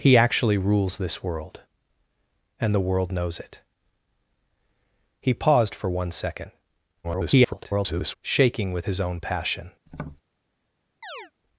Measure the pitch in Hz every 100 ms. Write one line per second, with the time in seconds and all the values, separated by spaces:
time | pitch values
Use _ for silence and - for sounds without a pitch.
0 | 139 120 117 - 113 104 95 104 95 -
1 | 92 - 92 82 78 - _ _ _ _
2 | _ _ _ _ _ _ 110 101 92 92
3 | 90 90 87 - - - _ _ _ _
4 | _ _ _ _ _ _ _ _ _ _
5 | _ _ 131 123 - 139 110 - 95 90
6 | 90 - 90 - 82 _ _ _ _ _
7 | 85 85 85 131 120 - - 101 101 87
8 | 95 - - - 131 - 95 90 104 92
9 | 90 87 - 90 - - 87 _ _ -
10 | 76 - _ _ _ _ _ _ _ _
11 | 855 554 370 _ _